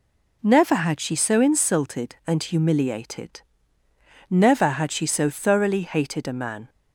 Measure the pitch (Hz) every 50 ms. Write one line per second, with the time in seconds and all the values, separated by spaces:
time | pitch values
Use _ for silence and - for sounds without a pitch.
0 | _ _ _ _ _ _ _ _ - 208 233 285 - - 294 185 165 170 156 -
1 | - - 170 147 - - 220 220 254 285 311 294 - - 190 160 143 - - 131
2 | 120 - - _ _ - 165 160 - - 180 160 160 165 160 143 135 127 113 110
3 | 113 _ - - - - _ - _ _ _ _ _ _ _ _ _ _ _ _
4 | _ _ - - - _ 185 180 190 240 277 - 185 151 131 135 156 147 - -
5 | 160 147 - - 151 147 - - - 202 202 202 202 202 196 196 175 - - 160
6 | 143 - - 156 135 139 127 127 127 117 110 107 113 - _ _ _ _